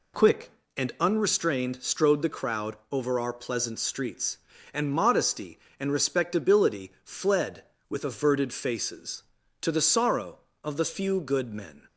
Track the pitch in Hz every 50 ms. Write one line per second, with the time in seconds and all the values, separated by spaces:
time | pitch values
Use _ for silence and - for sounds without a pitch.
0 | _ _ - - 220 202 - - - - _ _ _ _ _ - 131 123 - -
1 | 165 185 214 214 214 180 - - - 170 147 127 127 127 127 - - - - -
2 | 156 147 151 147 147 160 - - - 120 113 107 107 107 110 - _ _ 139 135
3 | 120 123 127 123 120 123 120 - - - 123 120 113 120 113 107 - - - -
4 | 135 117 - - - - - _ _ _ - - - - - 143 147 143 139 156
5 | 190 233 247 170 - - - 113 101 85 104 _ _ - _ _ 139 143 143 139
6 | - - - 175 165 175 - 170 131 190 202 214 196 135 107 98 95 - - _
7 | _ - - - - 196 202 185 135 101 87 - - _ _ _ _ _ - -
8 | - 139 120 - 147 147 143 135 139 123 - - - 131 120 104 - - 90 80
9 | - - - - _ _ _ _ _ _ _ _ - 170 151 156 - - - 226
10 | 240 240 170 120 98 87 82 - _ _ _ _ - 151 143 143 160 - - -
11 | 196 190 190 190 156 123 139 135 123 117 104 107 98 80 71 73 - _ _